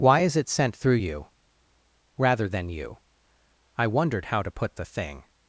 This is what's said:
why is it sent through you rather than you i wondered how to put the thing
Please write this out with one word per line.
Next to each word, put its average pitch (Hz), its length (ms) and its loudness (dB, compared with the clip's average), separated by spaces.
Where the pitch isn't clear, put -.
why 131 200 6
is 175 140 2
it 156 140 0
sent 131 260 0
through 127 220 2
you 80 320 -4
rather 127 320 2
than 90 220 -4
you 73 300 -10
i 117 100 0
wondered 117 460 -2
how 107 100 -2
to 98 80 -6
put - 260 -6
the 85 100 -8
thing 73 380 -10